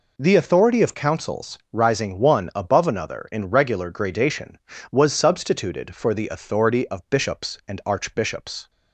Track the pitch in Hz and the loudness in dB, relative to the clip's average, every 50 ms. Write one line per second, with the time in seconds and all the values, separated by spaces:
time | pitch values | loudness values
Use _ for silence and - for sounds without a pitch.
0 | _ _ _ - 131 180 202 180 135 - 180 180 208 240 240 233 180 - - - | _ _ _ -2 2 4 4 4 4 4 4 4 6 4 4 2 0 0 0 -2
1 | - 143 160 160 - - 76 - - - - - _ _ - 110 113 117 113 98 | -2 -2 -2 -2 -4 -8 -8 -8 -10 -16 -18 -20 _ _ 0 2 2 2 2 0
2 | 110 101 92 92 117 151 147 110 90 - _ 101 98 - 131 160 170 170 113 92 | -2 -6 -2 2 4 4 4 4 0 -4 _ -8 0 4 4 4 4 2 -4 -4
3 | 78 - 65 50 50 - - 110 101 90 104 131 147 120 113 90 90 87 87 - | -6 -8 -10 -12 -12 -8 -8 -8 -6 0 2 2 2 2 -2 -4 -4 -8 -4 -4
4 | 104 95 85 107 123 151 - - - - - _ _ _ - - - - - 123 | -4 -4 0 0 0 0 -2 -6 -12 -16 -18 _ _ _ -20 -20 -14 -2 4 4
5 | 147 147 - - - - 180 - - - 247 - - 92 76 65 62 - - - | 4 4 4 4 4 4 2 2 -2 -4 -4 -2 -2 -6 -6 -8 -10 -12 -12 -4
6 | - 120 107 101 107 - - - - - 104 104 110 113 117 123 127 - 95 95 | -2 -2 0 0 -4 -6 -8 -12 -8 -4 0 2 2 2 2 0 -2 -4 -8 -12
7 | _ _ - 139 - - 78 _ - - - - _ - 98 90 - 101 101 95 | _ _ -2 0 0 -4 -6 _ -10 -12 -12 -14 _ -12 -12 -8 -4 -4 -4 -4
8 | - - _ - 110 - - - _ - - - - _ _ _ _ _ | -4 -6 _ -4 -4 -4 -6 -10 _ -14 -14 -14 -16 _ _ _ _ _